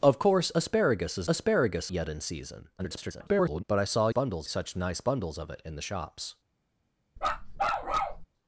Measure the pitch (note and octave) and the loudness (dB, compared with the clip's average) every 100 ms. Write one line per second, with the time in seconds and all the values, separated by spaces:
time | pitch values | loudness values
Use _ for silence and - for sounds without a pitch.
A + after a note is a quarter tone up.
0 | C#3+ - G3+ F#3+ E3+ E3+ - A3 F3+ G2+ | 6 6 4 4 2 0 2 4 4 2
1 | E2 - F2+ E3 - G#3 A#2 E2+ - F2+ | 0 -2 0 0 2 4 2 0 -2 -2
2 | D#2+ D#2 - D#2+ C2+ G1+ - - F2+ - | -2 -6 -6 -8 -10 -16 -18 -8 -6 -6
3 | - - - G2+ F2+ - - G2+ G2+ A#2 | -10 -10 0 2 4 0 0 2 2 2
4 | A2 A#2+ C3+ F2 D2+ G2 F2+ F#2 F2+ F2 | 2 2 0 -4 -4 -6 -4 -4 -4 -2
5 | - C3+ E2+ D#2 D#2+ - E2 D2+ - G2 | -2 -2 -4 -6 -10 -10 -10 -10 -6 -6
6 | D2+ - - - _ _ _ _ _ _ | -8 -10 -14 -14 _ _ _ _ _ _
7 | _ - - - - - - - - - | _ -6 -4 -4 -8 -2 -2 -2 -2 -2
8 | - - - _ | -2 -6 -14 _